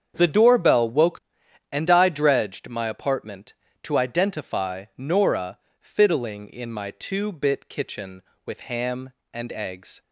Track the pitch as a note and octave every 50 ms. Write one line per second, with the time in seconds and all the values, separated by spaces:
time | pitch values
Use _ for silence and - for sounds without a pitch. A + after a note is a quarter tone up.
0 | _ _ _ - F3 D#3+ C#3+ G#3 A3+ A#3+ B3 A3+ D#3+ E3 C3+ A#2+ A#2 A2+ A#2 C#3+
1 | D#3+ F3 - - _ _ _ _ _ _ _ _ _ _ - D3 D#3+ D#3 F3 F3
2 | F#3 F#3 D#3 C#3+ D3 D3 C#3 B2 A2 G2+ - - - B2+ A#2+ A#2 A#2 A2 A2 -
3 | - C#3+ C3+ B2+ - G#2+ G2+ F#2+ G#2 - _ _ _ _ _ _ - - D3 C3+
4 | B2+ B2 - E3 F#3+ G3+ F3+ D#3 - _ - G2+ F#2+ F#2 F#2 F#2 G2+ _ _ -
5 | C3 C#3+ E3+ G3+ G3+ E3 A#2+ F#2+ F#2 F2+ G#2 _ _ _ _ _ _ _ _ -
6 | G#3 G3 E3+ C3+ A#2+ A2+ G#2 G#2 G#2 - - A#2 B2 A#2 A2+ G#2+ G2+ G2+ - _
7 | - - G3 G3 G#3 G#3+ F3+ C#3+ C#3+ C#3 C#3 - _ _ - - C3 - - -
8 | G2 F#2+ F#2 F#2 _ _ _ _ _ - G#2+ - - - B2 A#2 A#2+ B2+ B2 B2+
9 | C3 C3 _ _ _ _ - A#2+ A#2+ A#2 - A2 G#2+ F#2 F#2 F#2 G2+ - - -
10 | _ _